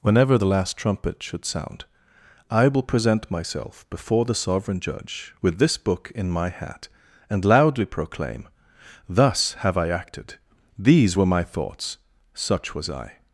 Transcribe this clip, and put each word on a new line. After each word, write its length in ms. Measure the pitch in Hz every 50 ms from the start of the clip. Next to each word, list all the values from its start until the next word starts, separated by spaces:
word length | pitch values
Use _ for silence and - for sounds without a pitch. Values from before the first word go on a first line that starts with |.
Whenever 360 | - 107 104 117 131 135 131
the 100 | 113 101
last 320 | 95 98 95 92 - -
trumpet 440 | - - 110 101 - - 85 - _
should 240 | - - - - -
sound, 400 | - - - - - - - - _ _ _ _ _ _ _ _ _ _ _ _ _
I 180 | 110 110 123
will 160 | 143 135 135 127
present 460 | - - 117 110 113 110 110 - _
myself 560 | 95 82 - - - - - - - - - _
before 360 | - - - - 113 113 117
the 80 | 120 113
sovereign 460 | - - 92 92 98 101 - 98 90
judge 560 | - 85 - - - - - - - - _ _
with 180 | - 92 80 95
this 180 | 143 165 -
book 360 | - _ 107 90 - _ - -
in 160 | 113 95 90
my 180 | 87 85 85 90
hat, 400 | 87 - 82 - - - - - _ _ _ _ _ _ _ _
and 160 | 104 98 92
loudly 400 | 101 110 131 151 156 139 127 104
proclaim, 600 | - - - 78 - - - 80 62 57 62 - - _ _ _ _ _ _ - - - - _ -
thus 460 | 90 104 139 131 - - - - -
have 220 | - - 98 87
I 120 | 90 82 82
acted; 480 | 85 85 - - - - - - - _ _ _ _ _ _ _ _ -
these 380 | 95 123 170 170 120 92 87
were 100 | 98 95
my 180 | 92 90 87
thoughts; 560 | 85 - - - 67 50 - - - - - _ _ _ _ _ _ _
such 420 | _ - - - 104 87 - - -
was 140 | 73 78 87
I. 300 | 73 65 57 52 - _ _ _